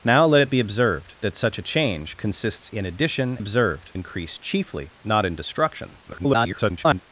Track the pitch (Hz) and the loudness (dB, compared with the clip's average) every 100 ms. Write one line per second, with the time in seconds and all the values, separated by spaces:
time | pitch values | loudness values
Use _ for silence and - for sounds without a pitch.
0 | 117 131 160 147 135 131 107 104 120 78 | 6 6 8 6 4 2 0 2 2 2
1 | - - 104 - 117 107 - 156 139 80 | -6 -6 -6 -2 -2 -2 -2 0 0 -2
2 | 78 - 107 - 110 - - 110 95 90 | -8 -6 -4 -2 -2 -2 -4 -6 -6 -2
3 | 160 - 127 127 104 113 110 76 - 95 | -2 0 -4 -4 -2 2 2 0 -8 -10
4 | 87 98 82 - - 196 185 78 71 - | -8 -8 -8 -8 -4 -4 -4 -8 -10 -12
5 | 107 107 95 78 78 - 156 - - - | 0 2 2 -4 -6 -2 -2 -2 -14 -16
6 | - - 135 127 110 95 107 87 110 92 | -20 -4 2 2 2 0 -2 2 2 0
7 | - | -2